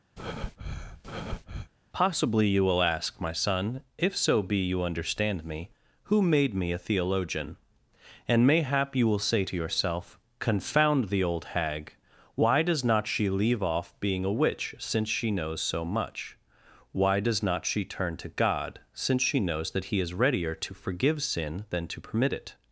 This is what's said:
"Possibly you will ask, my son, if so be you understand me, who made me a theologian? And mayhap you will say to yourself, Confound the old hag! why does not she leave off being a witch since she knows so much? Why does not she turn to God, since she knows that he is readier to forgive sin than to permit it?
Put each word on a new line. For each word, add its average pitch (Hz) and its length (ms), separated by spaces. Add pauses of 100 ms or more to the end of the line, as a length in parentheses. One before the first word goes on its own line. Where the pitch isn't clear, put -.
(1900)
"Possibly 117 560
you 98 160
will 90 160
ask, 82 400
my 82 120
son, 104 500 (160)
if 190 180
so 123 240
be 95 240
you 90 180
understand 87 640
me, 80 240 (360)
who 214 180
made 143 320
me 87 180
a 87 60
theologian? 90 800 (680)
And 120 200
mayhap 139 500
you 120 100
will 104 120
say 101 260
to 92 140
yourself, 85 600 (220)
Confound 131 680
the 95 160
old 85 220
hag! 78 480 (420)
why 123 260
does 160 220
not 110 240
she 104 200
leave 104 320
off 85 380
being 95 260
a 98 80
witch 120 460
since 110 300
she 110 240
knows 80 280
so - 240
much? 87 540 (560)
Why 95 280
does 107 220
not 90 220
she 101 220
turn 85 320
to - 100
God, 78 520 (120)
since - 300
she - 180
knows 82 300
that 95 160
he 101 140
is 87 120
readier 92 440
to - 180
forgive 131 480
sin 82 480
than 85 180
to - 140
permit 120 320
it? - 220 (160)